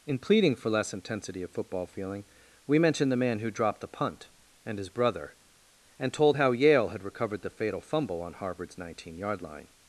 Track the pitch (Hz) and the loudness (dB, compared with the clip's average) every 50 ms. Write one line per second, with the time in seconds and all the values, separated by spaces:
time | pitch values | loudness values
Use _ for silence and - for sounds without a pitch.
0 | _ - 139 123 - - 202 220 196 156 120 - - 113 110 107 98 - - 98 | _ -4 -4 -4 4 6 6 6 6 4 2 2 0 0 2 2 0 0 -6 -10
1 | - - 110 104 - - 90 92 90 85 - - 101 - 95 90 90 - - 104 | -8 -6 -8 -6 -6 -8 -8 -8 -8 -6 -6 -8 -6 -4 -4 -6 -6 -6 -8 -8
2 | 95 95 98 101 101 _ _ - - _ _ _ _ - 143 156 170 165 147 - | -6 -6 -6 -8 -10 _ _ -20 -20 _ _ _ _ 2 4 4 4 4 2 2
3 | 147 135 127 123 127 123 113 107 113 113 104 - 113 107 98 - - - - - | 0 0 2 2 0 0 -2 -2 -4 -6 -2 0 0 0 0 -2 -12 -14 -6 -4
4 | 147 117 78 - - - - _ _ _ _ _ _ 113 107 101 98 90 _ 117 | -4 -4 -4 -8 -20 -20 -20 _ _ _ _ _ _ -10 -8 -8 -8 -8 _ 2
5 | 123 120 95 82 73 71 - _ _ _ _ _ _ _ _ _ _ _ _ - | 2 2 2 -2 -10 -12 -16 _ _ _ _ _ _ _ _ _ _ _ _ -6
6 | 135 131 - - 151 147 139 147 143 131 123 117 139 151 151 131 107 87 95 101 | -6 -4 2 4 4 4 6 6 4 2 4 6 6 6 8 6 4 2 -4 -6
7 | 95 98 - - 120 104 104 98 - 92 - - 113 107 92 87 - - - 156 | -10 -10 -6 -4 -4 -4 -4 -6 -8 -10 -6 -4 -4 -4 -4 -4 -6 -2 -2 -2
8 | 147 98 87 85 85 87 82 - 101 92 87 90 87 80 - - 90 85 80 - | -2 -2 -4 -6 -6 -8 -8 -8 -8 -8 -6 -6 -10 -12 -10 -12 -12 -12 -12 -14
9 | - 87 80 85 98 104 104 90 87 78 76 71 73 - _ _ _ | -14 -14 -10 -6 -6 -6 -4 -6 -8 -12 -14 -16 -18 -20 _ _ _